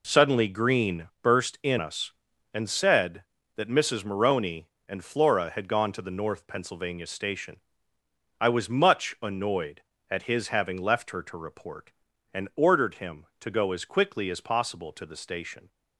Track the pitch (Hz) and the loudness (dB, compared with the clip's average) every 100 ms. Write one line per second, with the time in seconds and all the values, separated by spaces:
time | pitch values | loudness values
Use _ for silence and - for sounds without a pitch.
0 | - 151 147 123 107 95 120 127 107 87 | 4 6 6 6 2 2 2 2 0 -2
1 | 82 _ 120 123 - - 143 123 78 - | -10 _ 2 4 2 -4 -2 -2 -2 -8
2 | - _ _ _ _ 107 107 - 196 139 | -10 _ _ _ _ -8 -4 0 4 4
3 | 87 87 _ _ _ - 107 135 147 110 | 2 -6 _ _ _ -8 0 2 2 -2
4 | 101 101 120 135 95 82 - _ - 95 | -4 2 4 4 -2 -6 -14 _ -14 -12
5 | - 139 151 104 85 107 92 107 107 95 | -8 2 4 4 0 -6 -2 0 0 -2
6 | 92 92 107 98 _ 98 87 87 90 87 | -8 -4 -4 -4 _ -12 -10 -8 -8 -8
7 | 82 - 101 95 - - _ _ _ _ | -10 -6 -6 -6 -10 -16 _ _ _ _
8 | _ _ _ _ 117 120 101 127 180 165 | _ _ _ _ 2 2 0 4 6 4
9 | - - 107 95 104 95 76 71 _ _ | 0 -8 -8 -4 -2 -2 -4 -12 _ _
10 | _ 95 - 120 101 110 95 92 95 120 | _ -6 -2 -2 0 -2 -2 -4 0 0
11 | - 90 85 87 80 - 85 73 _ _ | -2 -10 -10 -12 -12 -14 -14 -14 _ _
12 | _ _ _ 95 98 - 165 170 113 - | _ _ _ -10 -8 2 4 6 2 -4
13 | 92 78 82 _ 117 104 98 90 - - | -12 -12 -20 _ -4 0 0 -2 -2 0
14 | 196 - 95 87 - 117 117 87 82 - | 0 -2 -4 -6 -2 -2 -2 -8 -14 -12
15 | 80 78 - 87 85 - - _ _ | -14 -14 -10 -10 -8 -16 -20 _ _